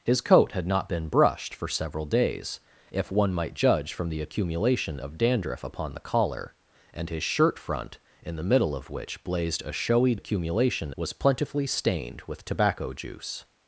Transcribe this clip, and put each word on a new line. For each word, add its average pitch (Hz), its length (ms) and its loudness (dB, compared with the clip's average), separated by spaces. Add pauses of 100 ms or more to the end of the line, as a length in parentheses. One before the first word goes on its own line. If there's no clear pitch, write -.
His 131 180 2
coat - 320 6
had 90 120 -2
not 92 240 0
been 82 200 -2
brushed 131 440 2
for - 140 -6
several 78 380 -4
days, 76 540 0 (320)
if - 200 -4
one 98 220 4
might 85 200 -2
judge 85 400 2
from 85 160 -2
the 78 120 -2
accumulation 85 800 0
of 78 180 -8
dandruff 113 460 0
upon 76 300 -6
the - 60 -10
collar, 69 560 -2 (380)
and 82 160 -6
his 80 140 -4
shirt - 360 2
front, 62 400 -6 (240)
in 85 120 -6
the 78 80 -4
middle 95 320 4
of 67 140 -8
which 65 340 -8
blazed 85 400 0
a 76 80 -6
showy 120 440 2
accumulation, 90 800 0
was 82 160 -4
plentifully 139 540 0
stained 73 560 -2
with - 220 -10
tobacco 85 500 0
juice. - 500 -12 (240)